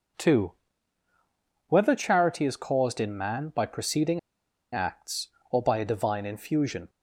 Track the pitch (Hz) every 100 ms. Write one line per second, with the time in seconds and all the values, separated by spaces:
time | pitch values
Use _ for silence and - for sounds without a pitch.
0 | _ - - 131 92 _ _ _ _ _
1 | _ _ _ _ _ _ _ 170 220 269
2 | - 185 175 - 143 - - 135 127 -
3 | 107 101 98 117 151 - 107 - - 151
4 | 151 170 _ _ _ _ _ 110 90 -
5 | - - - _ _ 127 120 110 107 107
6 | 110 104 101 104 - 151 143 90 85 _